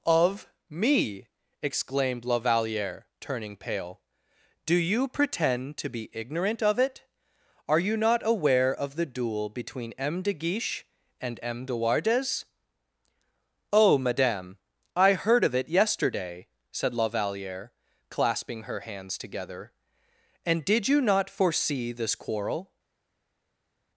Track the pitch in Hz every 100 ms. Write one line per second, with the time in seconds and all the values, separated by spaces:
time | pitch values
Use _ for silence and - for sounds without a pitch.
0 | - 165 180 202 - _ _ 156 240 285
1 | 120 98 - _ _ _ 143 - - 139
2 | 131 123 120 120 120 117 113 107 101 87
3 | _ _ - 123 107 101 - 101 87 92
4 | _ _ _ _ _ _ - 175 170 220
5 | 262 - 285 - 147 123 131 151 143 117
6 | 107 113 117 160 190 226 214 208 269 -
7 | _ _ _ _ _ _ - 160 185 220
8 | 220 233 226 220 151 127 131 131 139 143
9 | 160 127 120 107 107 113 120 131 117 -
10 | 139 175 190 160 165 208 - - - _
11 | _ _ 127 117 120 120 127 120 113 135
12 | 190 240 262 - - _ _ _ _ _
13 | _ _ _ _ _ _ _ 214 214 143
14 | 127 120 127 101 92 95 _ _ _ 175
15 | 190 190 214 240 170 127 127 170 214 -
16 | 139 107 90 87 - _ _ - 131 120
17 | 113 110 101 98 95 92 110 _ _ _
18 | _ - 123 113 - 113 110 107 113 101
19 | 95 - 104 98 92 90 110 _ _ _
20 | _ _ _ _ - 165 147 226 214 294
21 | 240 196 190 - 185 156 - 139 120 120
22 | 113 - - 107 101 151 196 _ _ _
23 | _ _ _ _ _ _ _ _ _